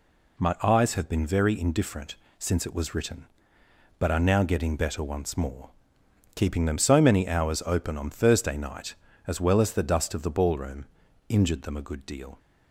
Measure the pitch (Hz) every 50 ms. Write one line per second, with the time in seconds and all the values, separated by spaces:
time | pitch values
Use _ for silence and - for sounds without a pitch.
0 | _ _ _ _ _ _ _ _ 92 85 90 - - 101 113 113 120 113 - 98
1 | 82 - 87 80 80 73 92 98 101 107 107 90 85 87 80 - 95 - - 78
2 | - - - _ _ _ _ _ - - 95 82 - - - 90 82 - - 82
3 | - - 87 80 73 _ _ _ _ _ _ _ _ _ _ _ _ _ _ _
4 | 90 82 80 80 85 95 95 101 98 85 90 78 82 80 78 71 82 78 - -
5 | 78 71 73 73 69 - - - 82 67 64 65 64 - _ _ _ _ _ _
6 | _ _ _ _ _ _ _ - 104 90 - 87 82 80 76 76 - - 135 151
7 | 156 135 104 92 92 - 85 85 80 78 78 - - 82 87 85 - - 78 73
8 | 71 73 - - 113 117 117 - - 80 71 73 73 67 - - - - - _
9 | _ _ _ _ _ - 82 78 87 90 95 110 110 - - 104 85 78 87 80
10 | - - - 80 73 87 78 95 92 87 80 67 67 67 67 71 64 - _ _
11 | _ _ _ _ _ _ 117 104 98 82 82 69 - 80 73 73 71 - 76 69
12 | - - 76 67 65 67 69 _ _ _ _ _ _ _